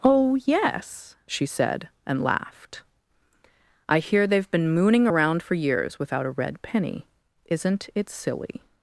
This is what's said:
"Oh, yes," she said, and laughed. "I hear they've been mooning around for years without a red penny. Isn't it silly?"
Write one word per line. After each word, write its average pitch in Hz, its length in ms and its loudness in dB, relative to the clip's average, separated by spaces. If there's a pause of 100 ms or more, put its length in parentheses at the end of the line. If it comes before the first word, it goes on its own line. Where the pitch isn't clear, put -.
"Oh, 269 320 6
yes," - 800 -2 (120)
she - 180 -4
said, - 440 -4 (160)
and 135 180 -2
laughed. - 600 -6 (1040)
"I 156 120 4
hear 202 260 2
they've 196 240 0
been 165 240 0
mooning 220 340 4
around 165 380 2
for - 120 -2
years 139 440 -2
without 135 260 -4
a 135 60 -4
red 131 320 -6
penny. - 440 -4 (380)
Isn't 185 500 -2
it 208 140 -4
silly?" - 540 -8 (200)